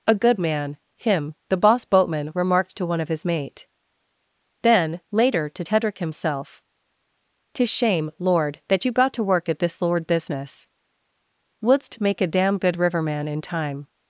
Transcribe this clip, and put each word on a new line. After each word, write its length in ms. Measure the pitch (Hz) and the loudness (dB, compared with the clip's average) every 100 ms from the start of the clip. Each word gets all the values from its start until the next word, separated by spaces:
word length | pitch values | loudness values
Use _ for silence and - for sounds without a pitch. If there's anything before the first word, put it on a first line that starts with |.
| - | 2
"A 80 | |
good 240 | 208 240 208 | 2 2 2
man, 380 | 170 151 143 147 _ _ | -2 -2 -6 -10 _ _
him," 400 | 226 185 147 - _ | 0 0 -2 -10 _
the 80 | 185 | 2
boss 280 | 208 240 - | 4 4 2
boatman 460 | 190 180 156 147 | 2 4 -2 -4
remarked 420 | 180 180 180 185 - | -2 2 0 0 -6
to 80 | 175 | -4
one 140 | 165 | -2
of 80 | 160 | -2
his 180 | 160 175 | -4 -2
mate. 420 | 170 139 - - _ _ _ _ _ _ _ _ _ | -4 -4 -12 -20 _ _ _ _ _ _ _ _ _
Then, 400 | 233 220 160 170 _ | 2 4 2 -6 _
later, 380 | 208 254 190 151 | 0 2 0 -4
to 140 | - | -6
Tedric 380 | 170 214 214 - | -2 0 0 -4
himself: 640 | 165 151 165 139 143 - _ _ _ _ _ _ _ _ _ | -6 -2 -4 -4 -8 -18 _ _ _ _ _ _ _ _ _
"'Tis 160 | - 240 | -2 0
shame, 420 | - 233 175 156 _ | 2 0 0 -2 _
lord, 420 | 180 175 147 147 - | 0 2 0 -4 -2
that 180 | 190 254 | 0 0
you 60 | |
got 220 | 240 262 | 2 0
to 100 | - | 0
work 240 | 196 180 - | 0 0 0
at 100 | 151 | -2
this 220 | 175 - | -2 -2
lord 240 | 175 175 165 | 0 0 0
business. 600 | 170 - 139 139 - - _ _ _ _ _ _ _ _ _ | -2 0 -6 -6 -12 -14 _ _ _ _ _ _ _ _ _
Wouldst 400 | 220 269 - - | 2 2 2 -2
make 200 | 202 202 | -2 0
a 60 | 180 | 0
damn 300 | 185 190 202 | 2 0 2
good 200 | 180 175 | 0 2
riverman 500 | 175 170 156 147 151 | 0 0 -2 -4 -4
in 140 | 151 | -6
time." 460 | - 165 151 139 143 _ | -4 -4 -4 -6 -12 _